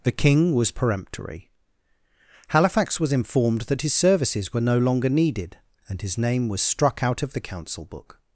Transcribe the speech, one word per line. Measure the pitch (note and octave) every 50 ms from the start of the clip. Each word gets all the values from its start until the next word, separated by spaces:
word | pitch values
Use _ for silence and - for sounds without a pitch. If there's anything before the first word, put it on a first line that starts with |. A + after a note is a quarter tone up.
| _
The | B2+
King | - - - C#3+ C#3+ D3+ E3+ F3+ D3+
was | A#2+ A#2+ -
peremptory. | - - B2+ A#2 G#2 G2 - _ - - F#2+ - - F2 - _ _ _ _ _ _ _ _ _ _ _ _ _ _ _ _ _ - - _
Halifax | - - D#3 F3 F#3+ - A3 G3 - - -
was | E3 C#3 C#3
informed | C3 A#2 - - C3+ A#2+ A#2 A2+ A2 A2+
that | - C#3 C3 -
his | D3+ -
services | - - F3+ G3 F3+ C#3 - - G#2+ F#2+ -
were | - A#2+
no | A#2 B2 A#2+ B2
longer | B2 B2+ B2+ B2+ A#2+ C3
needed; | C3 D#3 E3 D#3+ A2+ G2+ F2 E2+ - - _ _ _ _ _
and | - G2 F2+
his | G#2 G2 -
name | A#2 A#2 A#2+ B2 B2+ B2
was | A2 G2+ F#2
struck | - - - - D3+ C#3 - - C3
out | B2 B2 -
of | D3 C3 -
the | B2
Council | - - G2 F2 D#2+ - - - D#2
Book. | - - D2 - _ - _ _ _ _